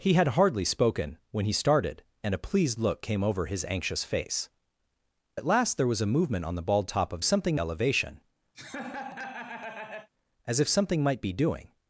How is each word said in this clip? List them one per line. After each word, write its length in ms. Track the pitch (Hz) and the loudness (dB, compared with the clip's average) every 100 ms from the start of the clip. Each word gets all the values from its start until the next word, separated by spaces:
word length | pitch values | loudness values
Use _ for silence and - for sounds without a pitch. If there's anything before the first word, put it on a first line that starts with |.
He 120 | 196 | 4
had 160 | 175 156 | 4 4
hardly 360 | 120 196 110 | 6 4 4
spoken 540 | 90 - 120 - 73 73 _ | -2 2 2 2 -4 -6 _
when 160 | 110 | -2
he 60 | 104 | 0
started, 500 | 104 139 151 85 - _ _ | 2 4 4 2 -6 _ _
and 100 | 107 | -2
a 60 | 95 | -2
pleased 400 | - 196 156 113 | 0 2 2 2
look 240 | 110 - | 0 0
came 200 | - 104 | -2 0
over 220 | 101 95 | 0 0
his 180 | 82 95 | -2 -2
anxious 380 | 92 92 - 85 | -2 -2 -2 -4
face; 460 | - 90 - - - _ _ _ _ _ _ _ _ | -2 -4 -2 -6 -6 _ _ _ _ _ _ _ _
at 100 | - | -6
last 320 | 120 226 240 - | 0 2 0 0
there 120 | 123 | 0
was 120 | 110 | 2
a 60 | 104 | 2
movement 380 | 139 175 92 | 2 2 0
on 100 | 82 | -2
the 80 | 87 | -4
bald 240 | 85 101 98 | 2 0 2
top 260 | 101 90 | -2 -2
of 100 | 85 | -2
something 340 | - 202 180 151 | 0 0 2 0
elevation, 640 | 82 82 127 - - - _ _ _ - - 285 247 269 262 233 262 240 233 233 226 214 214 214 - _ _ _ - | -2 0 0 0 -4 -10 _ _ _ -20 -14 -12 -10 -10 -10 -10 -12 -12 -12 -12 -12 -12 -12 -14 -16 _ _ _ -4
as 140 | 120 | 0
if 80 | 143 | 2
something 340 | 196 202 170 | 2 2 2
might 180 | 143 131 | 2 0
be 120 | 101 | -4
doing. 400 | 92 156 85 - _ | 0 0 0 -10 _